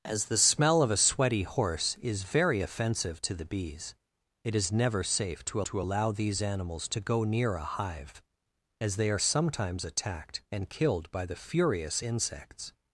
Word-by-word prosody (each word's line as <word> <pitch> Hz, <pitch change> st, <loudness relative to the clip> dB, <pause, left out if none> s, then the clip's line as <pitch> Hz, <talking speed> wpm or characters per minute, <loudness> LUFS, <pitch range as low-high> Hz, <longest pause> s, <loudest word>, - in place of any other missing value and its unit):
As 110 Hz, -1 st, -1 dB
the 110 Hz, -, -2 dB
smell 150 Hz, +10 st, +7 dB
of 140 Hz, -, +4 dB
a 105 Hz, -, 0 dB
sweaty 120 Hz, -1 st, +5 dB
horse -, -, -1 dB
is 105 Hz, -5 st, -3 dB
very 150 Hz, -, +2 dB
offensive 95 Hz, -5 st, -3 dB
to 100 Hz, -, -2 dB
the 80 Hz, -3 st, -9 dB
bees, 80 Hz, -4 st, -7 dB, 0.5 s
it 115 Hz, -, -4 dB
is 100 Hz, -5 st, +1 dB
never 110 Hz, -3 st, +1 dB
safe -, -, -1 dB
to -, -, -2 dB
to 100 Hz, -, -4 dB
allow 100 Hz, +4 st, -1 dB
these 105 Hz, -1 st, -2 dB
animals 90 Hz, -5 st, -4 dB
to 115 Hz, -, -2 dB
go 115 Hz, +2 st, 0 dB
near 110 Hz, 0 st, 0 dB
a 80 Hz, -4 st, -7 dB
hive, -, -, -7 dB, 0.6 s
as 105 Hz, -3 st, -2 dB
they 110 Hz, -1 st, +1 dB
are 105 Hz, -, 0 dB
sometimes 105 Hz, -, +1 dB
attacked -, -, -5 dB
and 100 Hz, -2 st, -6 dB
killed 115 Hz, -, -1 dB
by 95 Hz, -1 st, -5 dB
the 90 Hz, -1 st, -8 dB
furious 130 Hz, -, 0 dB
insects. 115 Hz, -2 st, -4 dB
105 Hz, 175 wpm, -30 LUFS, 95-115 Hz, 0.6 s, smell